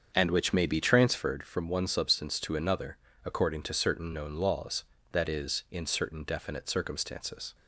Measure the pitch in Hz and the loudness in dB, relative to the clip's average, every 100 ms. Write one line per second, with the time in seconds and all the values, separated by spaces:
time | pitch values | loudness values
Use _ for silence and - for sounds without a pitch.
0 | _ - 87 87 - 92 85 80 - 123 | _ 2 4 4 4 2 4 2 6 6
1 | 123 - 69 71 - 87 85 90 92 - | 6 2 -2 -4 -4 -4 0 0 0 0
2 | 78 - 76 - - 78 85 92 67 - | 0 0 0 -6 -2 -2 0 0 -4 -12
3 | - - - - 87 76 - 80 - - | -20 -10 -8 2 2 2 -4 0 0 0
4 | 85 78 73 76 95 76 - - - _ | -4 -4 -6 0 0 0 -4 -8 -8 _
5 | _ 87 80 78 71 - - 87 78 - | _ -2 0 -2 -2 -6 -6 -6 -4 -2
6 | 85 78 76 76 - 71 - 92 - 71 | -2 -4 -4 -4 -4 -8 -2 -2 -2 -6
7 | - - - - - - | -6 -6 -8 -10 -14 -14